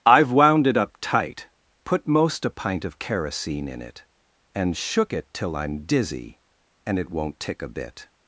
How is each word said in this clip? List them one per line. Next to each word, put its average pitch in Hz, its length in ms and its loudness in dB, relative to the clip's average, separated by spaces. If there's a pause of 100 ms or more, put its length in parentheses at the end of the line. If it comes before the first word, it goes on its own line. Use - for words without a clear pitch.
"I've 127 260 8
wound 147 360 6
it 123 100 2
up 104 240 -2
tight, 82 460 -2 (360)
put - 240 -2
'most 156 380 2
a 123 40 0
pint 95 360 -4
of 85 140 -10
kerosene 73 680 -4
in 64 140 -12
it, 60 220 -16 (500)
and 90 240 -2
shook - 360 -2
it 82 200 -6
till 87 220 -4
I'm 76 280 -4
dizzy, 71 580 -4 (440)
and 98 140 -2
it 87 100 -4
won't 78 300 -4
tick - 240 -8
a 67 60 -10
bit. 60 400 -12 (180)